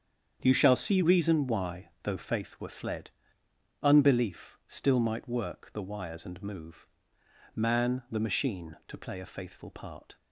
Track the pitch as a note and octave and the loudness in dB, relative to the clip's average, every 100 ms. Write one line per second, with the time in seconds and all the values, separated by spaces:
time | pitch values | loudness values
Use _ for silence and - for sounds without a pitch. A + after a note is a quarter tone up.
0 | _ _ _ _ C3 B2+ C#3+ - - F#3+ | _ _ _ _ 2 6 6 4 4 2
1 | E3 F#3 D#3 D#3+ C3 G#2+ F2+ F2 - _ | 4 4 4 2 2 0 -2 -6 -14 _
2 | - F#2+ - A2 G2 - F#2+ - A2 E2 | -6 -6 -4 -4 -4 -10 -12 -8 -8 -8
3 | - _ _ _ _ _ _ _ C#3+ D3 | -10 _ _ _ _ _ _ _ 4 6
4 | C#3 A#2+ A2+ - - - _ - C#3+ B2+ | 6 4 0 -4 -20 -20 _ -2 2 2
5 | A2+ A2+ - A#2+ F#2 E2+ - G#2+ F#2+ G#2 | 2 -2 -4 -4 -4 -8 -10 -10 -8 -8
6 | F2 E2+ - F2+ G2 F#2+ D#2+ - _ _ | -8 -8 -10 -10 -8 -8 -12 -16 _ _
7 | _ _ _ _ - - A2+ A#2+ B2 B2+ | _ _ _ _ -12 -2 0 2 0 -2
8 | _ A2 G#2+ - C3+ F#2+ E2 E2 - - | _ -4 -2 -2 -2 -4 -10 -14 -14 -12
9 | - F#2+ F#2 - F#2 - F#2+ - F2+ D2+ | -8 -8 -10 -10 -12 -12 -16 -12 -12 -14
10 | - - _ | -18 -20 _